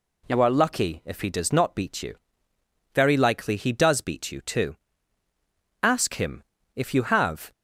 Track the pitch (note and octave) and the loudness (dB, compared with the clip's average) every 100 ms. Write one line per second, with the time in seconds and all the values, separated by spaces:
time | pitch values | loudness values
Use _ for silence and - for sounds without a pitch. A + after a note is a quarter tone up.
0 | _ _ - B2 A#2+ C3 D#3+ - F#2+ D#2 | _ _ -4 2 4 4 2 2 -2 -2
1 | E2 - G2+ F2+ E2+ D3+ F3 - F#2 - | -12 -8 -6 -4 0 2 2 -2 -6 -8
2 | - - _ _ _ _ _ _ _ - | -12 -14 _ _ _ _ _ _ _ 2
3 | C#3 C#3+ A#2+ A2+ - G#2 C3 A#2 D#3+ C3+ | 4 4 4 2 -4 -2 -2 2 2 2
4 | - D2+ - C#2 - B2 D#2+ - _ _ | -4 -8 -8 -10 -4 -2 -2 -6 _ _
5 | _ _ _ _ _ _ _ _ A3 B3 | _ _ _ _ _ _ _ _ 0 0
6 | - - E2+ B1 _ _ _ - B2+ C3+ | -2 -2 -6 -6 _ _ _ -10 -2 -2
7 | A#2+ A3 G#2+ D#2 - _ | 2 0 0 -4 -14 _